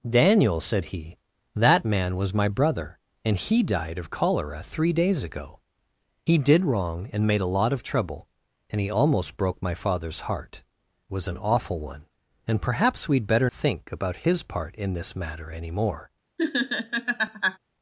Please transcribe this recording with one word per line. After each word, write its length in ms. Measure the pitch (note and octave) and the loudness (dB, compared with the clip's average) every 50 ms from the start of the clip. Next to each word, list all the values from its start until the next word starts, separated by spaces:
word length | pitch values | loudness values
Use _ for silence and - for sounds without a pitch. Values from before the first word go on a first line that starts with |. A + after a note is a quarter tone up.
| - A#2 | -6 2
"Daniel," 500 | A2 A#2+ C#3 F#3 A3 A3 C#3 G#2 E2+ E2 | 4 4 6 6 6 6 6 4 2 0
said 260 | - - A#2 G2 E2+ | 0 0 0 0 -2
he, 320 | - - F2 D#2+ E2 - _ _ _ _ _ _ _ _ | -2 -8 -8 -8 -10 -16 _ _ _ _ _ _ _ _
"that 300 | G#2 A2 B2+ E3 F#3 - | 4 6 6 6 4 4
man 300 | A2 G#2 G2 F#2 F2+ F#2 | 0 0 2 0 0 0
was 180 | F#2 G2 F#2+ F#2+ | -2 -2 0 0
my 140 | G#2+ G2+ | 0 0
brother, 500 | G#2 G2 B2+ C#3 D#3+ C3+ F#2 D#2 D#2 - _ _ _ _ _ _ | 0 2 2 0 0 0 -2 -6 -8 -12 _ _ _ _ _ _
and 140 | A2 G2+ | 0 0
he 240 | F#2 - - A3 A#3+ | 0 0 0 2 2
died 380 | A3 C3+ G#2 E2+ E2 E2 E2 F2+ | 2 2 0 -2 -2 -4 -6 -8
of 100 | E2+ - | -8 -8
cholera 540 | - - - F3+ F#3+ A2 D2+ D2 D2 D2+ - | -4 0 0 2 2 0 -2 -4 -8 -10 -10
three 280 | - - - D#3+ E3+ | -8 -4 0 0 0
days 300 | D#3+ D#3+ E3+ F#3+ G3 D3 | 2 2 2 2 2 0
ago. 380 | A#2 D#2 - - C#2+ C#2+ - _ _ _ _ _ _ _ _ _ _ _ _ _ _ | -2 -4 -6 -10 -10 -10 -16 _ _ _ _ _ _ _ _ _ _ _ _ _ _
He 140 | - E3+ D#3 | 2 2 4
did 260 | B2+ C#3+ D3 F3 F#3+ | 6 6 6 6 4
wrong 460 | D#3+ A#2 G2+ F2+ E2+ E2 E2+ F#2+ B2 | 2 0 0 0 -2 -2 -4 -6 -4
and 160 | - G#2 G#2+ | 0 0 2
made 140 | G#2+ G#2 G2+ | 2 2 2
a 180 | G2 F2+ F#2 G2 | 2 0 2 2
lot 140 | G#2 B2 C#3 | 2 2 0
of 80 | B2+ | -2
trouble, 460 | - - - C3 G2+ E2 C#2+ - - _ _ _ _ _ _ _ _ _ | -4 -2 -2 -2 -2 -2 -6 -10 -12 _ _ _ _ _ _ _ _ _
and 100 | - G#2 | -2 -2
he 100 | G2 G2 | -2 0
almost 480 | G#2 G#2 C3 E3 C#3 G2 F2 - - | 2 2 4 4 4 2 0 -2 -2
broke 240 | - G2 F#2 F2+ _ | 0 -2 -2 0 _
my 120 | - F2+ E2+ | -4 -4 -4
father's 480 | - - G#2+ F#2 E2+ E2 D#2+ D#2 - | -2 0 0 0 0 -2 -6 -6 -6
heart, 400 | - - G#2 D#2+ D2 - - - _ _ _ _ _ _ _ _ _ _ | -4 -4 -4 -6 -6 -12 -18 -20 _ _ _ _ _ _ _ _ _ _
was 160 | G2 F#2+ F2+ | -6 -4 -4
an 120 | F#2 F2 G2+ | -4 -6 -4
awful 420 | G#2 G#2 A#2 A#2+ - - F#2 D#2+ | 0 2 2 2 0 -2 -6 -6
one, 240 | D2+ C#2+ C#2 D2 - _ _ _ _ _ _ _ _ | -6 -10 -12 -14 -16 _ _ _ _ _ _ _ _
and 140 | - A2+ G#2+ | -2 0 0
perhaps 480 | - B2+ A#2 B2 G3+ B3+ - - - - | 0 -2 0 2 2 2 2 0 0 2
we'd 180 | C#3+ C3 A2 | 2 0 2
better 240 | G2 A2 A#2+ C3 B2 | 2 2 4 4 2
think 420 | - - - C#3+ G2 D#2+ - - | 0 0 -2 0 -2 -2 -8 -12
about 260 | G#2 - G2 F#2 F2+ | -6 -4 -4 -4 -4
his 260 | - - E3 F3+ E3+ - | 0 0 0 0 0 -2
part 320 | - - F2 D#2+ D#2 - | -4 -6 -6 -6 -6 -6
in 180 | - G2+ G2 F#2 | -4 -4 -2 -2
this 220 | E2+ D#2+ - - | -2 -2 -4 -4
matter 360 | F#2 E2+ D#2+ D#2 D#2+ D#2 D#2 | -4 -6 -6 -8 -10 -10 -10
any 200 | D#2+ E2+ E2 E2 | -10 -8 -8 -6
more. 400 | F2 G2 A2+ G2+ E2+ - - - _ _ _ _ _ - E4 - - B3 B3 - A#3+ - A3+ - - A#3 A#3 B3 A#3+ - A3 - - G#3 - F#3 F#3 _ _ _ _ _ | -2 0 0 0 -2 -4 -12 -20 _ _ _ _ _ -4 -4 -2 0 -2 -2 -2 -4 -6 -6 -4 -6 -4 -4 -4 -4 -4 -4 -6 -4 -2 -2 -2 -2 _ _ _ _ _